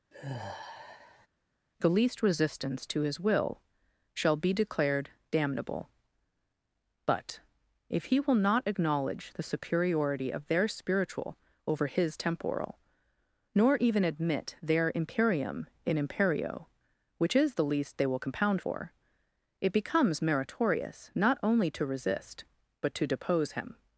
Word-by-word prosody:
The 170 - +5
least 225 +6 +2
resistance 150 -8 +1
to 150 - -1
his 145 +1 -1
will 205 +2 +1 0.5
shall 155 -3 +3
be 180 +4 +1
declared 145 -9 0 0.2
damnable. 145 -3 -2 1.2
But - - -1 0.5
if - - -2
he 265 +1 +4
will 275 -3 +3
not 210 +4 +4
acknowledge 155 -9 -1
the 165 - -6
superiority 150 -5 0
of 145 - -7
their 185 +7 +3
spiritual 190 -2 -2 0.3
over 155 -2 +1
his 160 +2 0
temporal, 170 0 -3 0.7
nor 240 +7 +6
even 220 -6 +3
admit 165 -2 -2
their 165 +1 +2
'imperium 170 -1 0 0.2
in 165 -2 +1
imperio', 150 +3 0 0.5
which 170 +8 +1
is 285 -1 +4
the 160 - +1
least 145 -1 -2
they 140 - +3
will 130 -1 -1
compound 195 +7 0
for, - - -6 0.7
it 190 -1 +1
becomes 215 - +2
meritorious 160 - -1
not 270 - +4
only 215 -6 +3
to 150 0 -3
resist, 130 -8 -4 0.4
but - - -2
to - - 0
depose 165 -5 0
him. - - -8
165 Hz, 125 wpm, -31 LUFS, 145-205 Hz, 1.2 s, nor